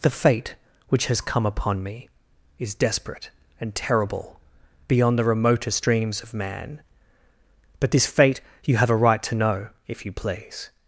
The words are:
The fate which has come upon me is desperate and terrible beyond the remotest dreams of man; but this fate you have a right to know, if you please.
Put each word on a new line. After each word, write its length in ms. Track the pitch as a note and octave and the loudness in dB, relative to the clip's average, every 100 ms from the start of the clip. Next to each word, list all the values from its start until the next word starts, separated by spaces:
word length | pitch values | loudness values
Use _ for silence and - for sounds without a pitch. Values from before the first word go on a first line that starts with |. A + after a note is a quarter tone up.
The 80 | D3 | 0
fate 460 | - D#3 A2+ - - _ _ _ | 2 2 2 -4 -18 _ _ _
which 160 | C3 | -2
has 160 | - A#2+ | 0 -2
come 240 | - B2 | -2 -2
upon 380 | G#2+ G#2 G#2 F#2+ | -2 -2 -4 -4
me 260 | G2 A2+ - _ _ _ _ _ | -6 -12 -18 _ _ _ _ _
is 160 | A2 | -10
desperate 560 | - A#2+ - - - - _ _ _ | -2 -2 -2 -8 -14 -18 _ _ _
and 160 | A2+ | -8
terrible 680 | G#2 - A#2 G#2 F#2 - - _ _ _ _ - | -8 0 0 0 -4 -10 -18 _ _ _ _ 0
beyond 320 | B2 A#2+ A#2+ | 4 4 4
the 40 | |
remotest 600 | A2+ A2+ A#2+ A#2+ - - | 2 2 2 2 0 -2
dreams 420 | - A2+ A2 G#2 | 0 0 0 -6
of 100 | - | -8
man; 500 | A2 F#2+ G2 - D3+ _ _ _ _ _ _ _ _ _ _ | -6 -6 -8 -12 -14 _ _ _ _ _ _ _ _ _ _
but 100 | B2+ | 2
this 160 | C#3+ - | 2 2
fate 340 | - C3+ C3 - - | 4 4 4 -10 -8
you 140 | - A2+ | 0 2
have 140 | A#2 | 2
a 60 | A2+ | 4
right 260 | A#2 A2 | 4 2
to 100 | - | -2
know, 360 | A2 A2 G2 G#2 _ - | 0 0 0 -8 _ -14
if 160 | - | -12
you 80 | G#2 | -10
please. 580 | - A2 F2+ - - - _ | -6 -6 -8 -12 -16 -16 _